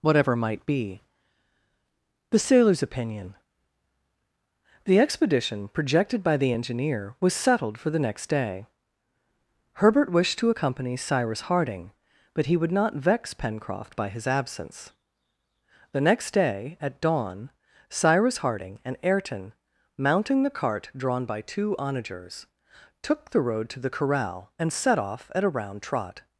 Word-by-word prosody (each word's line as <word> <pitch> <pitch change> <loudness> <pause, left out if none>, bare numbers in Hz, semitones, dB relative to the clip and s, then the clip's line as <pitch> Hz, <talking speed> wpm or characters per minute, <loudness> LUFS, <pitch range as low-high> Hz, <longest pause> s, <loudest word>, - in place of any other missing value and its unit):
Whatever 145 -5 +5
might 110 -2 -3
be 120 -11 -3 1.3
the 220 - +6
sailor's 230 - +6
opinion, 105 -6 -6 1.5
the 190 0 +6
expedition 130 - +2
projected 165 - +1
by 160 -4 +3
the 135 -3 +2
engineer 120 -2 -3
was 185 0 +3
settled 235 - +2
for 155 - -3
the 165 +1 0
next 110 -9 -4
day. 110 -9 -2 1.1
Herbert 225 +9 +5
wished 175 +1 +3
to 230 - +3
accompany 130 - -1
Cyrus 120 -5 -1
Harding, 130 - -1 0.4
but 155 - -1
he 175 +4 +3
would 170 -1 0
not 200 -6 0
vex 210 - +1
Pencroft 110 -1 -8
by 100 -3 -3
his 115 +4 -8
absence. 130 -1 -4 1.0
The 135 - 0
next 205 +10 +3
day, 150 - 0
at 140 -1 -6
dawn, 125 - -1 0.4
Cyrus 195 +11 +4
Harding 105 -5 -5
and 130 +1 -7
Ayrton, 180 - -1 0.4
mounting 195 - +2
the 280 - +2
cart 105 - -4
drawn 130 -1 -2
by 105 -3 -6
two 205 - -3
onagers, 110 -11 -7 0.6
took 300 +1 -2
the - - +3
road 110 -1 -2
to 130 - -10
the 135 +1 -3
corral 140 - -2
and 165 -2 -1
set 250 - +3
off 100 - -6
at 185 +2 0
a 200 - +4
round 105 - -7
trot. - - -5
135 Hz, 140 wpm, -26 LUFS, 110-185 Hz, 1.5 s, the